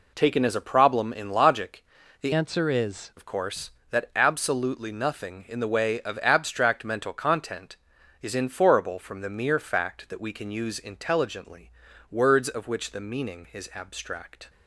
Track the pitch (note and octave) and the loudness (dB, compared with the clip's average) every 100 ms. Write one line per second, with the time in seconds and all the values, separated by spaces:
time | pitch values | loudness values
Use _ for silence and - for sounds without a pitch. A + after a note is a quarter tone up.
0 | _ - D3 C#3+ B2 G#2 - C3 C#3 B2 | _ 2 2 4 0 0 2 6 6 6
1 | A2 G#2+ G2+ G2+ D3 B2 F2+ - _ _ | -2 -6 -2 6 6 6 -6 -12 _ _
2 | - _ C#3 D#3 D#3 F3 D#3+ B2+ G#2+ F#2+ | -20 _ 0 0 0 -2 0 0 0 -6
3 | - - - G2 F#2 - - _ _ A#2+ | -16 -20 -8 -4 -4 -8 -12 _ _ -4
4 | - - C3+ D#3 - C3 B2+ A#2+ A2 G#2+ | -2 2 2 2 -2 -2 -2 -4 -8 -4
5 | C#3 - F#2+ F#2 G2 A#2+ A2 A2 A2 A2+ | -4 -4 -12 -12 -10 -6 0 2 2 0
6 | G#2 G#2+ A#2+ D#3 D#3+ - A#2+ A2+ A2 A2 | -6 -2 4 4 2 2 2 2 -4 -6
7 | G2+ - C#3+ D#3+ - F2+ F#2 - _ _ | -6 -4 -2 -2 -4 -14 -14 -20 _ _
8 | _ _ A#2 B2+ B2+ - F#3 B2 F#2 F#2 | _ _ -4 -2 -2 4 6 6 2 -10
9 | - G2 G2 G#2 B2+ D3+ - F#2 F2 - | -10 -10 -8 -4 -2 -2 0 -2 -2 -8
10 | - - A2 G#2 G#2 G#2+ A2+ G2+ G#2+ G2 | -14 -10 -10 -8 -8 -6 -6 -6 -12 -10
11 | - E3 B2 G2 E2+ F2 F2 - - - | -2 0 0 -4 -14 -20 -20 -20 -20 -20
12 | _ A2+ C3 C3+ C3 A#2 A2 A#2 - G2+ | _ 2 6 6 4 -6 -4 -6 -6 -10
13 | G#2 B2+ B2 F2 F2 G2+ F#2 F#2+ F#2 - | -8 -6 -6 -10 -14 -12 -12 -12 -12 -14
14 | - F2 - - - _ | -10 -12 -12 -20 -20 _